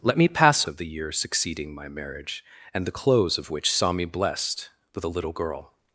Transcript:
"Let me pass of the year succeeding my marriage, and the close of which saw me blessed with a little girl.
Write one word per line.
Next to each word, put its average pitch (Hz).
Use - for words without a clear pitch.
"Let 110
me 170
pass 156
of 73
the 85
year 78
succeeding 76
my 73
marriage, 71
and 92
the 90
close 113
of 73
which 76
saw 90
me 90
blessed 85
with 82
a 85
little 82
girl. 78